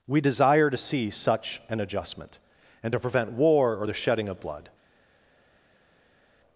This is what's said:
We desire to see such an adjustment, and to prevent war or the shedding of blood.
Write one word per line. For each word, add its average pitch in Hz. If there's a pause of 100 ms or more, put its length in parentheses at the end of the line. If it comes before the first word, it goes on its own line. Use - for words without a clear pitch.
We 147
desire 139
to 131
see 117
such -
an 110
adjustment, 95 (440)
and 117
to 123
prevent 120
war 131
or 101
the 104
shedding 113
of 92
blood. 78 (1900)